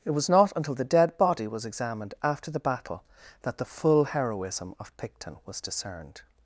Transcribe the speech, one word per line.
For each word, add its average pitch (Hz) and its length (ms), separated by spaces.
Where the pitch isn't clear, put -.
It 170 80
was 147 180
not 190 260
until 147 180
the 127 100
dead 165 340
body 170 300
was 110 180
examined 107 480
after 147 260
the 156 100
battle, 123 440
that 123 140
the 123 80
full 151 400
heroism 98 760
of - 180
Picton - 480
was - 160
discerned. 85 600